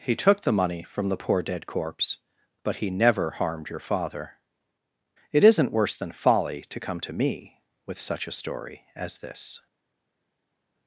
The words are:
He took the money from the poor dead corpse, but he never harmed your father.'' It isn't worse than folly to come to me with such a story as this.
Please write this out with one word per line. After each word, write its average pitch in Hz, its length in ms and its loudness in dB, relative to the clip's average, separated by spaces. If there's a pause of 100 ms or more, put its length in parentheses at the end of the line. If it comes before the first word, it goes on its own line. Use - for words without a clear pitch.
He 120 120 0
took 196 260 4
the - 100 2
money 90 320 2
from 98 280 -4
the 95 80 0
poor 92 260 0
dead 87 240 -6
corpse, - 520 -4 (440)
but 101 140 -2
he 101 120 -4
never 98 420 2
harmed 82 380 -4
your 80 120 -8
father.'' 85 540 -4 (960)
It 151 100 6
isn't 175 300 6
worse 110 240 2
than 85 160 -8
folly 82 560 2
to - 100 -8
come 90 220 -6
to - 120 -10
me 95 520 -4 (240)
with 95 120 -8
such - 280 -2
a 82 40 -10
story - 540 -8 (100)
as 87 220 -6
this. - 440 -6 (1300)